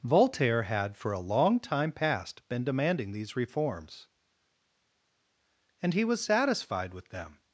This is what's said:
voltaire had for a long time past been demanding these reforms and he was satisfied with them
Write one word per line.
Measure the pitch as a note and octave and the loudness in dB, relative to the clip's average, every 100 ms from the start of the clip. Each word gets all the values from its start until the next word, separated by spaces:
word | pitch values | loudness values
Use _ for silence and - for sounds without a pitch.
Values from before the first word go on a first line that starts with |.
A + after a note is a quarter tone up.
voltaire | A#2+ D#3+ B3+ - B2+ A#2 | 4 6 6 4 2 2
had | G2+ G#2+ G2+ | 0 -2 -2
for | G2+ G#2+ | -4 -4
a | G2 | -4
long | F2+ A2 F3 A#3+ | 0 4 4 4
time | - C#3+ D#3 | 0 0 0
past | - D#3 A2+ F#2 - _ | 0 0 0 -4 -16 _
been | B2 | -4
demanding | B2+ C3+ D3+ F3 G2+ | -2 0 0 0 -4
these | G#2 G#2+ | -6 -6
reforms | B2+ A#2 D3+ D3+ E2+ D#2+ - - _ _ _ _ _ _ _ _ _ _ _ _ _ _ _ _ _ | -4 -4 -2 -2 -4 -12 -20 -20 _ _ _ _ _ _ _ _ _ _ _ _ _ _ _ _ _
and | F3 | 0
he | E3+ | 0
was | A3+ A#3 | 0 -2
satisfied | - G#3+ C#4 A3+ - G2 F#2 | 2 2 2 0 -2 -4 -4
with | F#2 - | -10 -12
them | F#2 E2 D2+ _ | -12 -12 -16 _